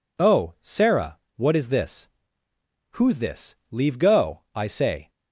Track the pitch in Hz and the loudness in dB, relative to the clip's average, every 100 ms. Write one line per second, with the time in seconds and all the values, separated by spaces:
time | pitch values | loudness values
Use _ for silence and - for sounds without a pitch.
0 | _ - 196 165 82 _ - - 220 160 | _ 0 4 4 0 _ -8 0 2 2
1 | 82 - _ - 131 160 120 131 82 - | -2 -12 _ -2 0 0 0 -2 -2 -6
2 | - _ _ _ _ _ _ _ _ - | -10 _ _ _ _ _ _ _ _ -2
3 | 254 147 107 - - - _ 113 143 123 | 0 0 -4 -4 -8 -8 _ -2 -2 2
4 | 180 214 82 73 _ 107 107 - 131 76 | 2 4 0 -6 _ -8 -4 0 -2 -2
5 | 76 _ _ | -10 _ _